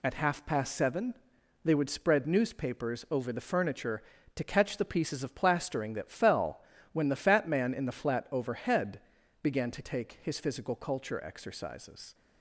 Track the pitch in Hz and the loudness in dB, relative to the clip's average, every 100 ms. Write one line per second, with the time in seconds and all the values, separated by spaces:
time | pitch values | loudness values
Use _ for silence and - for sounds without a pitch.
0 | - - 151 139 - 147 131 - 135 156 | -2 0 0 -2 0 0 0 0 0 2
1 | 247 - _ _ _ _ 160 147 139 - | -4 -8 _ _ _ _ 2 2 2 0
2 | - 147 147 185 233 - 131 123 117 117 | 4 4 6 4 2 -2 -6 -4 -4 -4
3 | - 143 123 117 - 180 175 127 120 107 | -2 -2 0 -6 -2 0 0 -2 -4 -4
4 | - - - - - 202 208 - 190 180 | -8 -20 -16 -10 0 2 2 0 -2 0
5 | 156 139 131 - 185 175 - 123 107 110 | -2 -4 -8 2 4 4 0 -4 -2 -4
6 | - - 226 139 82 - - - - 160 | -8 4 6 6 2 -4 -20 -20 -8 0
7 | 147 135 190 208 180 143 127 131 131 - | 0 2 6 4 4 0 0 -2 -4 -2
8 | 147 123 - 131 120 113 - 233 110 98 | 0 0 -2 -4 -2 -4 0 0 0 -8
9 | _ _ _ _ 151 135 120 - - 131 | _ _ _ _ -2 0 -2 -4 -6 -6
10 | 113 - - 139 151 131 120 117 - 135 | -6 -8 -6 -2 -4 -4 -6 -6 -4 -6
11 | - 113 78 - 95 - 76 60 - - | -4 -6 -6 -12 -14 -10 -10 -10 -16 -18
12 | - _ _ _ | -20 _ _ _